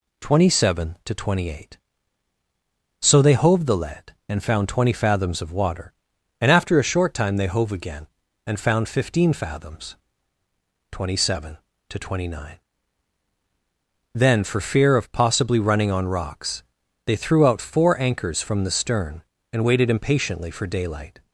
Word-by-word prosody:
Twenty 170 +4 +4
seven 85 -1 -1
to 115 - -5
twenty 95 -4 -4
eight 80 -2 -14 1.2
So 145 - +8
they 145 +1 +7
hove 165 +6 +4
the 115 -7 +1
lead 75 -3 -11 0.2
and 100 -1 -4
found 105 -4 -1
twenty 125 +3 +1
fathoms 95 -7 -1
of 85 -2 -9
water; 90 -2 -5 0.5
and - - +4
after 175 -2 +5
a 125 - 0
short 180 0 +1
time 100 -5 -2
they 100 -1 -1
hove 115 +3 -2
again 85 -5 -10 0.4
and 105 -2 -5
found 110 +1 0
fifteen 165 +7 0
fathoms. 75 - -11 1.0
Twenty 95 -1 -1
seven 80 -4 -6 0.3
to - - -9
twenty 90 -3 -7
nine 75 0 -15 1.5
Then 120 -3 +4
for 100 +2 -5
fear 140 +3 +3
of 120 - -2
possibly 120 0 +2
running 105 -1 +1
on 95 -1 -2
rocks, 90 -4 -6 0.4
they 110 - +1
threw 155 +8 +3
out 125 -6 +3
four 170 +1 +2
anchors 120 - -2
from 100 -3 -3
the 95 - -5
stern 85 -4 -2 0.3
and 115 0 -2
waited 125 +1 +3
impatiently 110 - -2
for 105 - -8
daylight. 90 -4 -8
105 Hz, 150 wpm, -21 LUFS, 90-125 Hz, 1.5 s, So